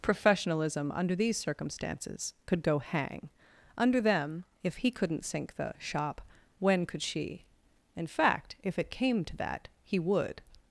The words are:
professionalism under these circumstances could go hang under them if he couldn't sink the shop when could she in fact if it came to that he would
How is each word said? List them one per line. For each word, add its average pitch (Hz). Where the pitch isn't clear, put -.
professionalism 156
under 180
these 220
circumstances -
could 170
go 151
hang -
under 247
them 170
if 180
he 247
couldn't 165
sink -
the -
shop -
when 185
could 156
she -
in 165
fact -
if 190
it -
came 247
to -
that -
he -
would 170